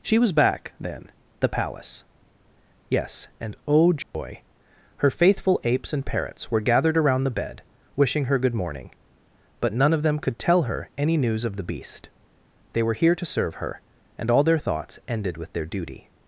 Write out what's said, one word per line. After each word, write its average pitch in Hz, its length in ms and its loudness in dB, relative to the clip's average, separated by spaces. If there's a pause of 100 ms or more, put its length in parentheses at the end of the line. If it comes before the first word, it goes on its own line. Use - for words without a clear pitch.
She - 160 2
was 226 140 4
back, 127 480 2
then, - 320 -10 (300)
the - 80 2
palace. - 560 -6 (840)
Yes, - 400 -2 (100)
and 110 180 -8 (100)
oh, 160 260 6
joy! 76 500 -6 (540)
her 143 140 2
faithful 185 520 2
apes 127 320 -2
and 139 100 -4
parrots - 460 -4
were 110 100 2
gathered 131 340 2
around 135 280 2
the 135 80 0
bed, 104 320 -6 (340)
wishing 139 280 2
her 131 120 0
good 123 160 2
morning! 80 380 -4 (680)
But 117 140 0
none 139 220 2
of 151 80 -2
them 151 160 0
could 131 200 -4
tell 175 240 2
her 82 360 -4
any 160 180 0
news 117 280 0
of 101 120 -4
the 95 60 -6
Beast. - 480 -8 (640)
They 117 100 0
were 113 100 0
here 165 220 2
to 175 100 -6
serve 90 300 -2
her, - 260 -8 (380)
and 113 100 -2
all 127 140 4
their 160 160 4
thoughts 80 500 -4
ended 98 300 -4
with 80 160 -10
their 82 120 -2
duty. 82 460 -8 (160)